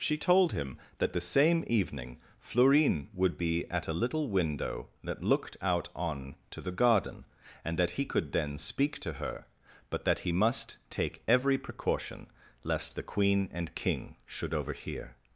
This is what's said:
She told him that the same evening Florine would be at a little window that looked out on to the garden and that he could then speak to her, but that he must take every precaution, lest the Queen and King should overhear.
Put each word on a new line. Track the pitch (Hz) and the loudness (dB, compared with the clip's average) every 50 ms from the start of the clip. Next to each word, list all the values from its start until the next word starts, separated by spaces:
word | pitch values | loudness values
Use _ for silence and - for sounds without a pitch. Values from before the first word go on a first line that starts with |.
She | - - 151 | -2 -2 -4
told | 156 - - 180 190 185 165 117 | -2 2 4 6 6 6 4 0
him | 85 69 67 - - - - - | -2 -2 -4 -6 -12 -16 -20 -2
that | _ 95 92 - | _ -2 0 2
the | 87 | 2
same | - - - 135 143 165 170 165 - | 2 4 6 6 6 4 4 2 2
evening | - 117 110 90 - - 67 62 62 62 - _ - _ _ | 2 2 2 2 0 -4 -8 -8 -8 -12 -16 _ -20 _ _
Florine | - - - 120 127 135 139 147 160 135 92 76 71 - - | -18 -2 4 6 6 6 6 6 4 4 2 0 -2 -8 -2
would | 90 92 90 76 | 2 2 2 2
be | 73 85 82 82 85 - - | 0 0 0 0 0 -2 -2
at | - 87 - | -4 -4 -2
a | - 80 85 | -2 -2 -2
little | 110 123 - 156 151 123 | -2 -2 -2 -4 -4 0
window | 98 92 85 78 76 67 71 62 58 58 60 - _ _ - | 0 0 0 0 -2 -2 -4 -4 -4 -6 -8 -12 _ _ -8
that | 82 - - | -6 -6 -2
looked | 85 101 135 151 151 - - - | 2 2 2 2 2 -10 -12 -4
out | 95 95 87 87 - - _ | -2 0 0 0 -2 -6 _
on | - 87 82 73 69 67 67 69 _ _ _ | -4 -4 -4 -4 -4 -8 -10 -12 _ _ _
to | - - | -12 -8
the | 73 92 | -6 -6
garden | 90 - 123 123 113 98 - - 50 50 - _ _ _ _ - - - - | 0 2 4 4 4 4 2 -2 -12 -12 -18 _ _ _ _ -20 -20 -8 -6
and | 82 85 | -2 0
that | 80 90 85 | 2 0 0
he | - - 139 | 0 -4 -4
could | - - 104 82 71 | 0 0 -2 -2 0
then | - 85 76 73 73 | -2 -2 -2 -2 -2
speak | 73 - - - - 139 147 - - | -2 -2 -2 2 0 0 0 -2 -6
to | - 90 73 | -6 -6 -6
her, | 67 73 64 58 57 - _ _ _ _ - - - _ _ | -4 -6 -6 -6 -8 -12 _ _ _ _ -20 -20 -20 _ _
but | - 80 - | -6 -2 0
that | 92 85 - - | 0 0 0 0
he | 90 | -2
must | 85 90 107 117 127 - - - - _ _ _ | 2 2 2 2 2 0 -2 -2 -8 _ _ _
take | - - 87 76 - - _ | -2 -2 -2 -2 -4 -8 _
every | - 120 127 131 139 135 135 | 2 2 2 4 0 0 0
precaution, | - - - - - 90 80 73 - - 55 50 52 - _ _ - - _ _ _ | -2 -10 -12 -2 0 0 0 0 -2 -8 -10 -12 -14 -18 _ _ -20 -20 _ _ _
lest | 82 82 78 - - - | -2 0 0 0 -2 -2
the | 82 - | -6 -8
Queen | - - 101 101 101 101 98 98 - - | -4 0 2 2 4 4 2 0 -2 -4
and | 85 87 78 _ | -6 -6 -6 _
King | - - 95 80 65 53 - - _ _ | -2 0 0 0 0 -4 -12 -16 _ _
should | - - - 87 78 80 | -12 -8 -6 -4 -2 -2
overhear. | 76 69 67 69 - - - 73 62 57 - - _ _ _ _ | -4 -4 -4 -8 -8 -8 -8 -8 -8 -8 -10 -16 _ _ _ _